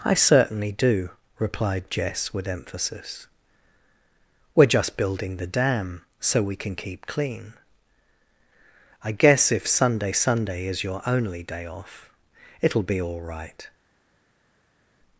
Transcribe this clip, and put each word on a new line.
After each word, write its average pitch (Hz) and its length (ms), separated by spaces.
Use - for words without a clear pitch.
"I 196 120
certainly 107 560
do," 101 400
replied 101 540
Jess - 420
with 95 140
emphasis. - 800
"We're 156 100
just 113 320
building 95 400
the 90 80
dam 98 560
so - 220
we 98 140
can 95 200
keep 92 300
clean. 113 480
I 110 80
guess 139 400
if 110 160
Sunday 110 440
Sunday 98 540
is 92 180
your 95 220
only 107 380
day 85 220
off, 85 420
it'll 120 220
be 92 180
all 85 200
right." 80 460